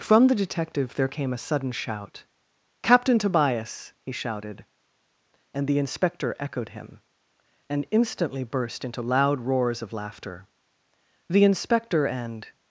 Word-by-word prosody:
"From 225 +4 +8
the 260 - +4
detective 165 - -2
there 135 - +2
came 135 -1 -4
a 125 - -3
sudden 135 0 -2
shout: 105 -4 -7 0.6
"'Captain 245 +1 +6
Tobias!' 145 - 0
he 130 - -9
shouted, 105 -5 -7 0.9
and 140 0 -2
the 145 0 +2
inspector 170 +6 -1
echoed 135 -5 -5
him; - - -15 0.7
and 145 0 -2
instantly 175 - +1
burst 125 -1 -4
into 120 -1 -6
loud 135 +3 +2
roars 125 -2 0
of 115 - -11
laughter. 105 -3 -9 0.8
"The 200 +3 +6
inspector 200 - +3
and 115 -3 -6
135 Hz, 130 wpm, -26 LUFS, 120-170 Hz, 0.9 s, From